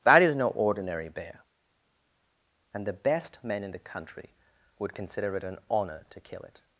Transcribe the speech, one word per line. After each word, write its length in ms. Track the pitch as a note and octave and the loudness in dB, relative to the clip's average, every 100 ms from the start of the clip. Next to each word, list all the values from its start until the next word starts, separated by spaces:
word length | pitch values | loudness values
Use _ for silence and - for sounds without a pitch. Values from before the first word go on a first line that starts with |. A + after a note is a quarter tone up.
That 200 | A#2+ D#3 | 10 8
is 120 | F3 | 8
no 120 | C#3 A#2+ | 4 0
ordinary 640 | - G#2 G2+ F#2 E2+ D#2+ | 2 0 0 -4 -6 -8
bear, 340 | D#2+ - - _ _ _ _ _ _ _ _ _ _ _ _ _ | -10 -12 -16 _ _ _ _ _ _ _ _ _ _ _ _ _
and 140 | G#2 | -8
the 80 | G2+ | -6
best 500 | F#2+ C#3 D#3+ D#3+ - | -2 0 0 -4 -10
men 200 | A#2+ G#2 | -6 -4
in 80 | G2 | -6
the 80 | F2+ | -12
country 500 | - - D#2+ - - _ _ _ _ _ | -12 -12 -12 -16 -18 _ _ _ _ _
would 160 | G2 | -8
consider 420 | - G2 - G2+ | -6 -8 -4 -4
it 80 | F#2+ | -4
an 140 | F#2 F#2+ _ | -6 -10 _
honor 340 | A2 F#2 D#2+ - | -2 -2 -8 -16
to 100 | F#2+ | -20
kill 220 | - - | -16 -16
it." 180 | - - _ | -16 -20 _